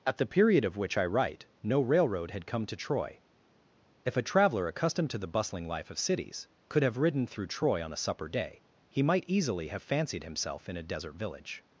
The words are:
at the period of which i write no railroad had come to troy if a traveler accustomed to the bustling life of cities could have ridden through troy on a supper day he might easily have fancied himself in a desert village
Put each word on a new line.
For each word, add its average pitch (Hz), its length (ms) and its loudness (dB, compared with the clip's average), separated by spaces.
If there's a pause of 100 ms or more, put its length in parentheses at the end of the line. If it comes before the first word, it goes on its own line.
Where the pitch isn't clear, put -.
at 127 140 -2
the 131 80 2
period 185 400 6
of 92 120 -2
which 101 200 0
i 95 80 4
write 90 420 0 (140)
no 120 180 2
railroad 117 520 2
had 92 160 -8
come 113 180 -2
to 104 100 -8
troy - 460 -4 (840)
if 127 140 0
a 120 60 2
traveler 139 440 4
accustomed 160 440 -2
to 113 80 -4
the 95 80 -4
bustling 87 400 -2
life 82 240 -6
of 80 80 -8
cities - 480 -4 (220)
could 151 120 2
have 123 160 0
ridden 139 300 2
through 101 200 -6
troy 104 360 0
on 80 100 -6
a 76 40 -6
supper - 300 -4
day - 360 -6 (260)
he 139 140 0
might 165 240 2
easily 123 400 0
have 95 160 -6
fancied 143 400 -2
himself 78 440 -6
in 95 80 -6
a 85 80 -6
desert 80 320 -6
village 85 480 -10 (160)